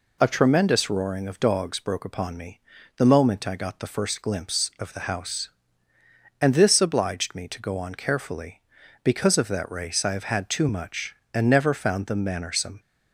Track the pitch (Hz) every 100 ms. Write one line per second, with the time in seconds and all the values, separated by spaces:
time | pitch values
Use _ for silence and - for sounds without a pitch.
0 | _ _ 131 - 131 151 190 120 - 95
1 | 95 95 98 92 113 95 90 - - 92
2 | 95 - 90 87 87 - _ - - _
3 | 123 143 131 98 - 92 95 - 104 -
4 | 104 - 107 98 85 - - - - 98
5 | - 90 87 - - _ _ _ _ _
6 | _ _ _ _ 139 135 202 - 180 143
7 | 95 95 - 95 87 - 104 95 90 90
8 | - 143 - 82 82 - _ _ - _
9 | - 120 196 180 104 92 82 90 85 -
10 | 104 98 - 107 92 - 151 98 82 -
11 | - _ _ 117 117 135 147 135 104 95
12 | 98 104 98 90 85 - - 101 _ _
13 | _